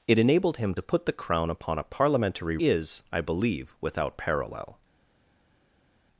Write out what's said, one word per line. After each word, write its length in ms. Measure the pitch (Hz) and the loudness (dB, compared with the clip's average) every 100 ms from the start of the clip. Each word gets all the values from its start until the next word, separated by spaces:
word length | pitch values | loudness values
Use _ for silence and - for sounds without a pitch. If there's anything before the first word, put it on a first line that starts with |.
| - | 4
It 100 | 110 | 6
enabled 400 | 117 165 190 147 | 6 4 2 -2
him 160 | 107 | -2
to 100 | 92 | -4
put 240 | - 170 - | -2 -2 -2
the 60 | |
crown 380 | - - 85 82 | -6 -2 0 0
upon 260 | 80 - 78 | -4 -4 -4
a 60 | |
Parliamentary 720 | - - 143 139 101 - 82 80 | -6 0 2 2 0 -2 -4 0
is, 460 | 156 87 80 - _ | 2 2 -2 -8 _
I 80 | 87 | -4
believe, 540 | 82 85 117 76 64 _ | -2 0 0 -2 -8 _
without 380 | 80 - 71 - | -6 -2 -4 -4
parallel. 640 | - 73 58 - 50 - _ _ _ _ _ _ _ _ _ _ _ _ _ | -2 -2 -2 -10 -14 -18 _ _ _ _ _ _ _ _ _ _ _ _ _